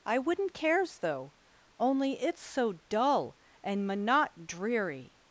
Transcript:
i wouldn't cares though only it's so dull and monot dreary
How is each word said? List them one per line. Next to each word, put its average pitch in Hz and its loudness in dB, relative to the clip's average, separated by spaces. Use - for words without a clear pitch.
i 220 0
wouldn't 349 0
cares 330 0
though 143 -4
only 269 2
it's 285 -2
so 233 -2
dull 220 2
and 202 -2
monot 202 0
dreary 175 -4